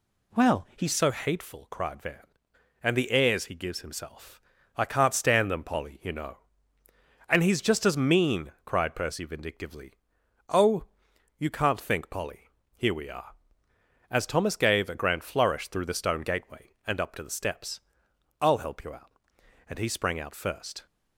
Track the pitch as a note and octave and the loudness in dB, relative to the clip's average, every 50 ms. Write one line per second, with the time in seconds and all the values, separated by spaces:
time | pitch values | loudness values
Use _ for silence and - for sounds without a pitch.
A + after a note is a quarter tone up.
0 | _ _ _ _ _ _ - A3+ B3 B3+ E3 G2 - _ _ - F3+ E3 - - | _ _ _ _ _ _ 2 4 6 6 4 2 0 _ _ -4 -2 -2 2 2
1 | E3+ D3 A#2+ - - - E3 F3+ - - - D2 C2+ _ - - F2+ D2+ C#2 C#2+ | 2 2 2 0 -2 -2 -2 -2 -6 -14 -16 -18 -16 _ -6 -4 -4 -4 -4 -8
2 | - E2 C#2 - - _ _ _ _ _ _ _ _ _ _ _ - A#2 A#2+ B2 | -10 -10 -10 -10 -20 _ _ _ _ _ _ _ _ _ _ _ -2 0 2 2
3 | A#2+ - A2+ C3 C3+ B2 A2 F2+ - - F#2 E2+ - F2+ F2 - - D#2 - - | 0 2 2 4 4 4 2 0 -2 -8 -10 -8 -6 -6 -6 -8 -10 -10 -10 -10
4 | - - - - - - - _ _ _ _ _ _ _ _ - - - - C3+ | -12 -12 -16 -20 -20 -20 -20 _ _ _ _ _ _ _ _ -4 -4 -2 2 2
5 | C3+ C3 - - - C3 A#2 A2+ G#2+ G2 F2+ E2 D#2 - F2 D#2+ C#2 C#2+ C#2+ - | 2 2 2 2 2 4 4 4 4 2 -2 -4 -4 -4 -4 -4 -6 -6 -14 -10
6 | - F2+ D#2+ D#2 D2+ C2+ B1+ _ _ _ _ _ _ _ _ _ _ _ _ _ | -8 -8 -6 -6 -8 -10 -12 _ _ _ _ _ _ _ _ _ _ _ _ _
7 | _ _ _ _ - - E3+ F3 E3 F#3 G3 D3+ - - A3 - - G3+ C#3+ C#3+ | _ _ _ _ -2 2 2 4 4 4 2 2 2 0 0 4 2 0 2 2
8 | C3 C#3 D#3+ F#3 F3+ D3+ A2+ F2 D#2 C#2+ - _ _ - - F#2 E2+ D#2+ - - | 2 4 4 4 4 2 0 -2 -4 -8 -14 _ _ -2 0 0 0 0 -2 -4
9 | F2 D#2 - - E2+ D2+ E2 D2+ D2+ D2+ - _ E2+ D2+ D2+ D2 C2+ C2+ _ _ | -4 -4 -4 -8 -8 -8 -8 -8 -8 -12 -10 _ -12 -12 -12 -16 -16 -18 _ _
10 | _ _ _ _ _ _ _ _ _ - - F3+ G#3 A3 A3 F3 - _ _ _ | _ _ _ _ _ _ _ _ _ 2 4 6 6 6 4 0 -6 _ _ _
11 | _ _ _ _ _ _ _ _ D3 D3+ - - D3+ C#3+ B2+ - - - A2+ E2 | _ _ _ _ _ _ _ _ -4 -4 -2 2 2 2 2 0 0 -2 -2 -2
12 | - _ - F#2+ E2+ C#2+ C2 - _ _ _ _ _ _ _ _ - A#2 F2 D2+ | -2 _ -8 -6 -6 -6 -10 -14 _ _ _ _ _ _ _ _ 0 0 0 0
13 | C#2+ C2+ B1 B1 - - - _ _ _ _ _ _ _ _ _ _ _ _ _ | -6 -10 -12 -14 -14 -16 -20 _ _ _ _ _ _ _ _ _ _ _ _ _
14 | _ _ A#2+ B2+ - - - D#3+ G3 G#3+ - - B2+ A2 G#2 G#2 G2 - E2+ D#2+ | _ _ -2 -2 -2 2 0 2 2 2 0 4 4 4 6 4 2 -2 -4 0
15 | - F#2 F2 E2 - - - C3+ B2 G2+ D#2 - - - - F#2+ F2+ E2 F2+ - | 0 0 0 0 -4 -4 2 4 4 4 2 -2 -6 -6 -4 -4 -2 -2 -4 -2
16 | - F#2+ E2 D#2 D#2 - F2 F#2 - _ - - - - _ _ _ - G#2 F#2+ | 0 0 -2 0 -2 -2 -4 -4 -4 _ -20 -20 -20 -20 _ _ _ -6 -4 -4
17 | F2 - - - D#2 C2 - - - G#2 - - - - - - _ _ _ _ | -4 -6 -6 -14 -10 -10 -10 -4 -4 -4 -4 -4 -10 -12 -12 -12 _ _ _ _
18 | _ _ _ _ _ _ _ _ D3 D#3 D3 G#2+ F2 D#2 C#2+ - - - - - | _ _ _ _ _ _ _ _ 2 2 2 2 -2 -8 -10 -10 -12 -14 -14 -14
19 | - _ _ _ _ _ _ _ _ _ _ _ _ _ - E2+ A2+ A2+ - - | -20 _ _ _ _ _ _ _ _ _ _ _ _ _ -6 -4 -4 -4 -2 -2
20 | - F#2 E2+ D#2+ D2+ C#2+ - - - G2 D#2 - - - - - - _ _ _ | -2 -2 -2 -2 -8 -10 -12 -6 -4 -4 -4 -4 -12 -14 -14 -16 -18 _ _ _
21 | _ _ _ | _ _ _